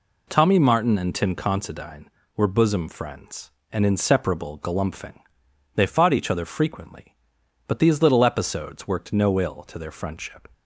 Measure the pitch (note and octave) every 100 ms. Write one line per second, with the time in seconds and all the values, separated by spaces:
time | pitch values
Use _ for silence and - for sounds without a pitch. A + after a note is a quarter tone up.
0 | _ _ _ - E3+ F#3+ C3+ A#2 A#2+ G#2
1 | F2+ E2+ G2 F2 G2+ G2 - D#2 D2+ D2+
2 | - _ _ - G#2 G2+ A2+ G2+ D#2+ -
3 | D2+ C#2 - - - _ _ A2 G#2 F#2+
4 | - - - E2+ D2+ D2+ - F2+ F#2+ -
5 | - - _ _ _ _ _ - F#2+ -
6 | F3 C3+ - F2+ E2 - D#3 - D2 -
7 | _ _ _ _ _ _ - - E3 D3
8 | D#3 B2 A#2+ - - D#2+ D2+ - - F2+
9 | - G#2 G#2 F#2+ F2 - - E2+ D#2 -
10 | E2 D#2+ - - - _